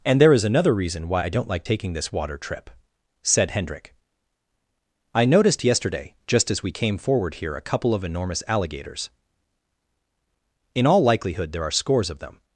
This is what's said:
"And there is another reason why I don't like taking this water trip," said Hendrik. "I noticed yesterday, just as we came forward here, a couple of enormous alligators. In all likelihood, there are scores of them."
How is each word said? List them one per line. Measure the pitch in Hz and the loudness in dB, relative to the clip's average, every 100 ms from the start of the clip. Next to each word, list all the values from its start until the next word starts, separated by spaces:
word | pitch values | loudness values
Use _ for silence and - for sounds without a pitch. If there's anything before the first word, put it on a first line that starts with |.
"And | - 135 | 2 6
there | 156 | 6
is | 127 | 6
another | 104 127 175 | 4 2 2
reason | 104 90 85 82 | 0 -2 -6 -4
why | 90 | -2
I | 87 | -2
don't | 113 - | -4 -4
like | 90 | -6
taking | - 110 95 | -2 -4 -2
this | 80 - | -6 -6
water | 92 73 73 | -6 -6 -10
trip," | - - - - _ _ _ _ | -10 -12 -12 -20 _ _ _ _
said | - - 92 | -2 0 0
Hendrik. | 104 80 76 - _ _ _ _ _ _ _ _ _ _ _ _ | -2 -6 -10 -14 _ _ _ _ _ _ _ _ _ _ _ _
"I | 117 | 2
noticed | 123 180 202 - | 4 6 4 2
yesterday, | 120 120 95 73 69 _ - | 0 0 -2 -6 -10 _ 0
just | 120 - | 0 2
as | 101 | -2
we | 98 | -4
came | - 113 98 | -2 -2 -2
forward | - 135 90 | 0 0 -2
here, | - 80 | -6 -8
a | 69 | -8
couple | - 131 123 | -4 -2 0
of | 107 | 0
enormous | 90 85 90 82 - | -2 -4 -4 -6 -2
alligators. | 110 87 71 71 - - _ _ _ _ _ _ _ _ _ _ _ _ _ _ _ _ | -2 -2 -6 -12 -12 -14 _ _ _ _ _ _ _ _ _ _ _ _ _ _ _ _
In | 131 | 0
all | 131 196 | 4 6
likelihood, | 123 117 95 82 80 | 4 2 0 -4 -6
there | 82 | -4
are | 78 | -4
scores | - - 135 85 | -4 0 0 0
of | 73 | -8
them." | 67 - _ | -14 -16 _